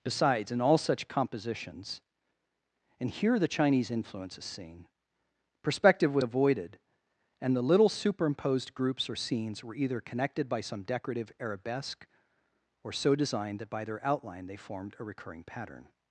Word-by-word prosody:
Besides, 105 -1 +2
in 120 0 -1
all 155 +6 +7
such - - -1
compositions 120 -4 -5 1.0
(and 125 - -3
here 230 +4 +2
the 160 - +3
Chinese 140 -6 +3
influence 100 -5 -6
is - - -13
seen) 85 +1 -12 0.7
perspective 160 +1 +5
was 135 -2 +4
avoided, 130 -5 +2 0.6
and 130 0 +1
the 125 - 0
little 195 +9 +8
superimposed 145 -10 -1
groups 130 0 -1
or - - -6
scenes 110 -3 -4
were 115 -2 -12
either 130 -4 -1
connected 135 +5 -3
by 115 - -2
some 100 -3 -8
decorative 120 -1 -5
arabesque, 115 +3 -6 0.8
or - - -9
so 140 -1 +3
designed 105 -8 -2
that 110 -1 -12
by 110 0 -5
their 110 +3 -8
outline 105 -11 -2
they 100 +2 -12
formed 100 0 -11
a - - -9
recurring 85 -5 -13
pattern. 65 -2 -13
125 Hz, 155 wpm, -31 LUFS, 105-140 Hz, 1.0 s, little